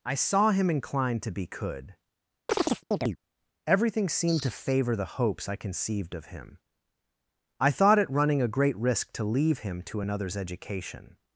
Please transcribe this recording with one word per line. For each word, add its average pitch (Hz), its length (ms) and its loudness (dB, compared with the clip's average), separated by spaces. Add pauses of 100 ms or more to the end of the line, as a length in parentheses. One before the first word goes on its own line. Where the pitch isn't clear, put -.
I 131 120 -2
saw 202 360 4
him 190 180 4
inclined 131 540 0
to 110 80 -4
be 90 140 -4
could; 76 500 -6 (1700)
everything 202 440 2
seemed 165 320 0
to 131 80 0
favor 127 460 0
the 98 100 -2
hopes - 420 -2
I 101 80 -4
conceived 98 580 -4
of 80 120 -8
him. 76 340 -14 (1000)
I 143 120 6
thought 208 260 6
it 202 120 2
running 143 320 2
a 120 60 2
great 135 280 2
risk 117 380 0
to 113 100 -2
leave 135 360 2
him 90 240 -4
to 104 180 -4
another's 101 360 -2
education. 90 840 -8 (180)